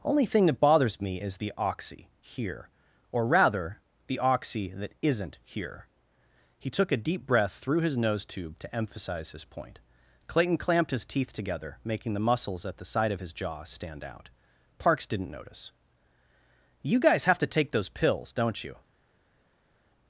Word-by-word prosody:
Only 290 -2 +4
thing 205 -3 +5
that 160 - +2
bothers 145 -9 +6
me 95 -2 -4
is 100 -2 -5
the 105 +1 -5
oxy - - -2
here. - - -8 0.4
Or 115 -1 +1
rather, 100 -3 +4 0.3
the 130 - -2
oxy 125 -6 +1
that 100 +2 -9
isn't 105 - -1
here." - - -9 0.7
He 135 - -7
took 195 +5 +2
a - - +4
deep 160 +11 -3
breath 105 -7 +3
through 150 +5 0
his 165 -5 0
nose 110 -3 +1
tube 80 -5 -9
to - - -11
emphasize 100 -7 -3
his - - -10
point. - - -15 0.5
Clayton 170 +1 +3
clamped 170 -3 +2
his 125 -6 -1
teeth 130 -2 -2
together, 100 -4 -6
making 110 0 -4
the 100 - -3
muscles 105 -5 +1
at 95 - -7
the 90 - -11
side 110 +3 +1
of 100 - -5
his 90 -3 -10
jaw - - -6
stand 75 -5 -7
out. - - -14 0.5
Parks - - +3
didn't - - -5
notice. - - -3 1.1
"You 245 +3 +3
guys 320 +3 +6
have 180 -1 +6
to 150 - +1
take 155 -4 +1
those 95 -4 0
pills, - - 0
don't 115 -2 -1
you?" - - -11
115 Hz, 170 wpm, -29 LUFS, 100-150 Hz, 1.1 s, bothers